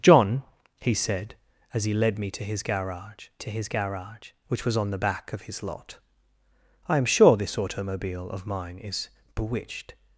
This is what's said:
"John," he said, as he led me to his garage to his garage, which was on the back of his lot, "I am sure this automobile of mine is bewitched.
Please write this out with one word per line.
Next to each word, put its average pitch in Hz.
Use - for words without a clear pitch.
"John," 131
he 120
said, 101
as 113
he 107
led 107
me 101
to -
his 101
garage 95
to -
his 107
garage, 101
which -
was 113
on 104
the 98
back 98
of 101
his -
lot, -
"I 160
am 131
sure 151
this 104
automobile 95
of 95
mine 90
is -
bewitched. -